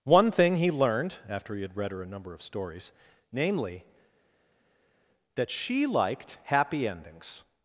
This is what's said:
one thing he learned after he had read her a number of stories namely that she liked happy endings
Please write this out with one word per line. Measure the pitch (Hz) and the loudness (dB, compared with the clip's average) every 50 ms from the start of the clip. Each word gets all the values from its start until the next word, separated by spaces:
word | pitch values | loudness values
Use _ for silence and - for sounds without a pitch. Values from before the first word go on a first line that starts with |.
| _ | _
one | 135 160 185 220 226 | 8 8 8 8 6
thing | 202 - 175 175 185 | 6 4 4 6 4
he | 165 170 180 | 2 2 2
learned | 156 135 135 120 110 117 156 190 - - - 104 | 4 4 4 4 4 0 -2 -4 -8 -12 -8 -6
after | 104 98 - - 107 | -6 -6 -6 -6 -6
he | 101 | -6
had | 98 92 92 | -6 -6 -4
read | 101 101 98 | -4 -4 -4
her | 95 95 | -4 -8
a | 92 | -8
number | 90 101 98 90 90 85 | -10 -10 -12 -12 -12 -14
of | 82 | -14
stories | - - - 104 95 87 80 90 - - _ _ - - _ _ _ _ | -14 -8 -6 -6 -6 -6 -8 -12 -14 -16 _ _ -20 -20 _ _ _ _
namely | - 127 151 185 208 170 117 92 90 90 - _ _ _ _ _ _ _ _ _ _ _ _ _ _ _ _ _ _ _ _ _ _ _ _ _ _ _ _ _ _ | -4 -2 -2 0 0 -2 -4 -6 -8 -12 -18 _ _ _ _ _ _ _ _ _ _ _ _ _ _ _ _ _ _ _ _ _ _ _ _ _ _ _ _ _ _
that | - 120 - | -6 -4 -4
she | - - - - 247 269 294 | -4 -8 -6 -4 -2 -2 -2
liked | 285 214 127 98 92 127 - - - - - | 0 2 0 0 0 -2 -8 -10 -20 -20 -20
happy | - - 139 143 147 - 165 147 127 | -4 2 2 2 2 2 -2 -4 -2
endings | 107 90 85 80 80 80 82 - - - - - _ _ _ | -4 -4 -8 -12 -18 -20 -16 -16 -16 -16 -16 -20 _ _ _